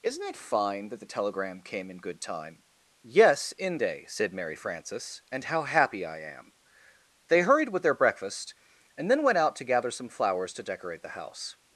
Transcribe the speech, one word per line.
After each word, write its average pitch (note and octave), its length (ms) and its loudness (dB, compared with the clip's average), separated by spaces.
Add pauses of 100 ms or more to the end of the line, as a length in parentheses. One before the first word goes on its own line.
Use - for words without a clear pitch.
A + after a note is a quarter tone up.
Isn't D#4 240 -4
it F#4+ 80 -8
fine G2+ 540 -2
that A2 100 -10
the G#2 60 -14
telegram F#2+ 560 -4
came F#2+ 300 -8
in F2+ 60 -14
good E2+ 240 -10
time!" D#2+ 420 -10 (400)
"Yes, D3 540 4
inde!" A2+ 500 -2
said G2 260 -2
Mary E2+ 220 -6
Frances. - 680 -10 (100)
"And C3 140 -8
how D#3+ 180 -2
happy C3+ 420 4
I D#2+ 160 -8
am." C#2+ 320 -14 (720)
They E3+ 140 6
hurried C#4 280 4
with F#3 140 -2
their D3+ 100 6
breakfast, - 640 0 (420)
and D#3+ 120 -4
then C#4+ 140 4
went A#3+ 140 4
out D#3 200 2
to - 60 -10
gather B2 280 2
some B2 180 -10
flowers F#2 440 0
to A2+ 100 -10
decorate F2+ 380 -8
the D#2+ 80 -12
house. - 460 -12 (200)